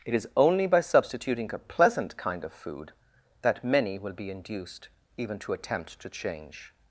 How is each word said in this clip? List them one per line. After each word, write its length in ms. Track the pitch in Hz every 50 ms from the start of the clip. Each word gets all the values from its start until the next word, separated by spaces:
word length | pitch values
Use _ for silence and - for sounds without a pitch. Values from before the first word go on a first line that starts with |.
| _
It 120 | 113 117
is 120 | 117 - - _
only 300 | 120 139 160 185 190 190
by 160 | 185 185 180
substituting 680 | 160 - - 143 123 - - 120 - 135 123 117 113 101 -
a 60 | -
pleasant 580 | - - - - 175 233 233 160 104 80 -
kind 260 | - - 95 90 87 82
of 100 | 80 -
food, 400 | - - 87 76 69 78 - _ _ _ _ _ _ _ _ _ _ -
that 200 | 120 107 - -
many 360 | 123 135 143 120 98 95 98
will 140 | 101 101 92
be 180 | 85 101 95
induced 580 | 95 95 90 - 110 98 90 - - - - - _ _ _ _ _
even 220 | - 123 101 107 101
to 140 | - - 98
attempt 460 | - - - 113 92 85 - - _
to 100 | - 95
change. 640 | - - - 101 85 78 78 71 71 - - - _ _ _ _